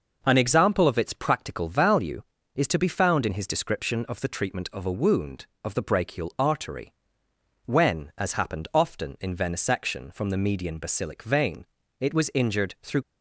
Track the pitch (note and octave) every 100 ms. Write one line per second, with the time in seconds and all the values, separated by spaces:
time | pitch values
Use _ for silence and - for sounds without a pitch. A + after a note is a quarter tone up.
0 | _ _ - C3 B2 D#3+ F#3+ G3+ D#3+ A#2+
1 | - - - C3 - - E2+ G2 F#3 G3+
2 | E2+ A#1+ - _ _ - C#3+ D#3+ F3+ -
3 | F#3 D#3+ A2+ F#2+ F#2+ - - - - A#2
4 | A#2+ A#2+ - - G2 F#2 F2+ G2 F#2 F#2
5 | F3+ C#3 D2 C2 - _ G#2 B2 - G2
6 | F2 - E2 - C#3 D3+ - C2+ - _
7 | _ _ _ _ _ _ - C3 C#3+ E2
8 | D2 - G2 - F2+ D#2+ D#2+ D3+ E3 -
9 | C#2+ - F#2+ F2+ F2+ F2 - B2+ - -
10 | C2+ - G#2 F#2+ G2+ G2 F2 D#2+ D#2+ -
11 | D#2 - G#2+ C#3+ B2 - - _ _ _
12 | C#3 D#3+ D3 C#3 A#2+ G#2 F#2+ - - D3
13 | - _